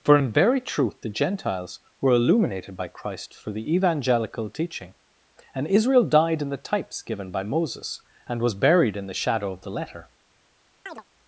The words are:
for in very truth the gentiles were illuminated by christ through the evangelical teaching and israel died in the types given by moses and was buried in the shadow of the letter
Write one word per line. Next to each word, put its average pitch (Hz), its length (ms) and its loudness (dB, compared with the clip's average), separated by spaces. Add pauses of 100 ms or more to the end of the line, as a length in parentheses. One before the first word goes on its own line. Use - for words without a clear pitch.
for 147 140 8
in 139 160 0
very 226 300 4
truth - 400 -2
the 117 80 -6
gentiles 104 720 -4 (180)
were 131 140 4
illuminated 120 640 2
by 92 100 -4
christ - 480 -10
through - 180 -8
the 113 220 -2
evangelical 123 760 0
teaching 101 440 -8 (600)
and 139 140 -4
israel 220 380 4
died 156 360 2
in 143 80 -4
the 139 80 -4
types - 440 -4
given 98 300 -6
by 98 120 -4
moses - 580 -4 (260)
and 120 140 -4
was 113 140 0
buried 131 400 4
in 101 120 -6
the 95 120 -8
shadow 107 320 -2
of 92 100 -10
the 98 100 -10
letter 107 380 -10 (1160)